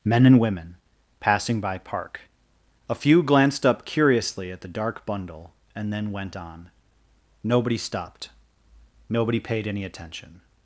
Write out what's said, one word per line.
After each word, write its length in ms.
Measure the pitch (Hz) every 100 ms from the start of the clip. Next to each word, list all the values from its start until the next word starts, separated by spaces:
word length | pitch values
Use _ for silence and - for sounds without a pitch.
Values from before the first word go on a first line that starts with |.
Men 220 | 107 117
and 140 | 131 127
women, 360 | 113 92 82 87 _ _ _ _
passing 400 | - 104 - 113
by 180 | 98 92
park. 440 | - 98 85 - - _ _ _ _ _ -
A 60 |
few 260 | 117 139 165
glanced 440 | 143 143 139 139
up 200 | 135 120
curiously 640 | - - 151 117 - - 92
at 100 | 92
the 60 | 92
dark 380 | 98 110 -
bundle 460 | - 101 90 80 85 _ _
and 180 | 110 107
then 180 | 104 107
went 240 | 101 98
on. 340 | 95 85 82 87 _ _ _ _ _ _ _
Nobody 340 | 110 123 120 113
stopped. 520 | - 98 85 _ - _ _ _ _ - _ _ _
Nobody 300 | 117 113 117
paid 280 | - 113 104
any 180 | 101
attention. 560 | 95 - 82 - - 85 _ _